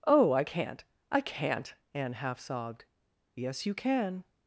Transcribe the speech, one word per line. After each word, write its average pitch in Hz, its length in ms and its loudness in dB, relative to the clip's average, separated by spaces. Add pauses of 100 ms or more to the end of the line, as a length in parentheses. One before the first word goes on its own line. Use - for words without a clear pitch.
"Oh, 254 260 8
I 131 100 4
can't, - 440 -4 (240)
I - 120 2
can't," 143 520 -6 (200)
Anne 131 200 -4
half 127 260 -6
sobbed. 117 460 -8 (500)
"Yes, 127 300 -6
you 202 80 -2
can. 202 500 -2 (220)